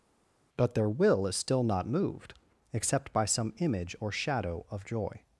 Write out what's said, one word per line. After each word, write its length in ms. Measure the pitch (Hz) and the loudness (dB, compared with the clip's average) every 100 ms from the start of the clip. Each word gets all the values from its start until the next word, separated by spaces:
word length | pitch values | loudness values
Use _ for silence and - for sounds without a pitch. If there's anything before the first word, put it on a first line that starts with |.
| _ _ _ _ _ - | _ _ _ _ _ 0
But 180 | 120 | 2
their 140 | - 107 | 2 2
will 380 | 117 208 113 98 | 4 4 4 2
is 80 | |
still 280 | 90 - 131 | -2 0 2
not 240 | 117 95 87 | 2 2 0
moved 460 | 127 - - - - _ _ _ | -2 -2 -4 -14 -20 _ _ _
except 380 | 113 - 135 - | -4 0 -2 0
by 140 | 110 | 0
some 280 | 107 - 110 - | 2 0 -2 -2
image 400 | 175 98 87 - | 0 0 -4 -6
or 140 | 107 | -6
shadow 520 | - - 131 87 85 - | -4 -2 0 -2 -6 -8
of 140 | 104 | -10
joy. 360 | - 117 98 - _ | -6 -4 -4 -8 _